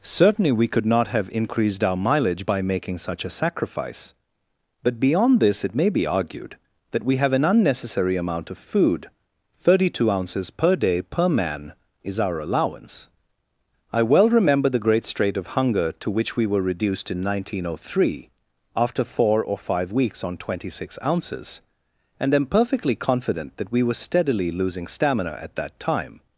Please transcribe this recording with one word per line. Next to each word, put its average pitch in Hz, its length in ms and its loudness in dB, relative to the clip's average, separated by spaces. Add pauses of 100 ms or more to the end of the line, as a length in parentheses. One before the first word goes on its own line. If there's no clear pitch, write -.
Certainly 185 520 4
we 113 140 2
could 110 180 0
not 117 240 2
have 101 200 -2
increased 107 540 -2
our 92 120 2
mileage 98 520 0
by 98 160 0
making 95 380 -2
such - 260 -8
a 92 40 -6
sacrifice. - 880 -6 (680)
But 120 180 -2
beyond 190 420 4
this 104 240 4
it 95 100 -4
may 165 140 2
be 104 180 0
argued 80 480 -4 (360)
that 110 120 -2
we 131 140 2
have 131 160 2
an 135 120 2
unnecessary 131 680 2
amount 87 340 -4
of 92 80 -10
food: 131 520 0 (500)
thirty 185 340 4
two 113 160 0
ounces 95 420 -2
per 180 260 2
day 92 240 2
per 170 260 -2
man 78 460 -2 (280)
is 95 160 -6
our 92 220 0
allowance. 120 680 -6 (840)
I 117 120 2
well 160 260 6
remember 143 400 4
the 120 160 0
great 113 200 4
strait 101 300 0
of 95 120 -4 (100)
hunger 101 340 2
to - 200 -6
which 110 260 -2
we 117 100 2
were 101 140 0
reduced 92 500 -2
in 90 80 -2
nineteen 98 460 -4
oh 85 100 -4
three 90 540 -2 (480)
after 120 260 0
four 110 400 2
or 98 140 -4
five 90 340 -4
weeks 120 320 -2
on 90 140 -6
twenty 92 400 -8
six - 260 -10
ounces, - 580 -4 (600)
and 139 120 2
am 143 120 2
perfectly 196 500 2
confident 98 640 -2
that 104 160 -6
we 123 100 4
were 120 240 -2
steadily 127 420 0
losing 87 380 -2
stamina 101 540 -2
at - 160 -10
that 76 200 -8
time. 120 440 -4 (160)